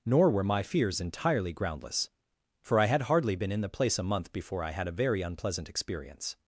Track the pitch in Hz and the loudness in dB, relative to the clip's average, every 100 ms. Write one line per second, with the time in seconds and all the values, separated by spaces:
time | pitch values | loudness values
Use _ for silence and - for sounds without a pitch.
0 | 113 135 180 101 98 101 101 175 107 90 | 4 6 6 4 2 0 0 2 2 0
1 | 85 - - 135 90 82 92 73 62 - | -6 -2 0 0 -2 -4 -4 -4 -6 -6
2 | - _ _ _ _ _ - 110 107 143 | -6 _ _ _ _ _ 2 4 6 2
3 | 127 165 123 92 98 104 101 - 127 - | 2 2 2 0 -2 -2 -4 0 0 0
4 | 92 101 85 92 - 92 80 87 90 85 | 0 -2 -4 -10 -6 -4 -4 -4 -6 -2
5 | 131 101 87 85 104 90 82 - - 85 | 0 0 -2 -4 -4 -4 -6 -8 -6 -8
6 | 69 69 - - _ | -8 -10 -12 -12 _